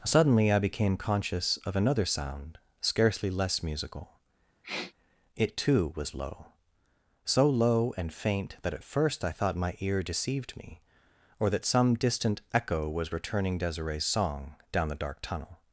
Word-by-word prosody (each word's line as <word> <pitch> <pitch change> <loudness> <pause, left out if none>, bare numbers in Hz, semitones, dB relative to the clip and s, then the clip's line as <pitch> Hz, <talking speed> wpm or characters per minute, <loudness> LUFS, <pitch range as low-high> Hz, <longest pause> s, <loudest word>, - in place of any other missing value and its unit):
Suddenly 125 -9 +6
I 105 - +6
became 100 -1 +1
conscious 95 -4 0
of 100 - -5
another 105 +2 +3
sound, 70 0 -4 0.2
scarcely 110 -3 +3
less 95 0 0
musical. 75 -2 -6 1.3
It, - - 0
too, - - +3
was - - -5
low; - - -9 0.8
so 135 +3 +5
low 115 -1 +3
and 85 -3 -5
faint 100 -1 -3
that - - -2
at - - -10
first 145 0 0
I 90 - -1
thought 95 +2 -1
my 90 0 -2
ear 95 -1 -1
deceived 125 +11 -3
me, 90 -8 -16 0.6
or - - +3
that - - -2
some 125 -1 +5
distant 115 -3 +1
echo 85 -10 0
was 80 +1 -4
returning 95 +2 -2
Desiree's 80 -3 -3
song 75 -8 -1 0.2
down 80 - +1
the 75 - -5
dark 70 -2 -7
tunnel. - - -8
95 Hz, 155 wpm, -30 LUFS, 80-115 Hz, 1.3 s, Suddenly